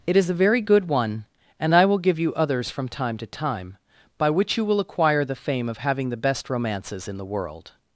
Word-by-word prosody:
It 180 +2 +3
is 190 -2 +4
a - - +1
very 200 +7 +4
good 205 -3 +4
one, 110 -7 -1 0.3
and 160 +2 +3
I 175 +2 +9
will 200 +1 +3
give 180 -2 +2
you 165 0 -1
others 140 -6 -1
from 130 -2 -6
time 120 -3 -4
to 115 - -10
time, 105 -8 -6 0.4
by 150 - +2
which 195 +9 +1
you 225 - 0
will 210 -1 +2
acquire 155 -6 +2
the 135 0 -5
fame 125 -2 -3
of 115 - -7
having 135 -2 -1
the 120 - -5
best 135 +2 -2
romances 105 -6 -4
in 100 -1 -8
the 100 - -9
world." 95 -5 -8
135 Hz, 235 wpm, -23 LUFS, 115-175 Hz, 0.4 s, I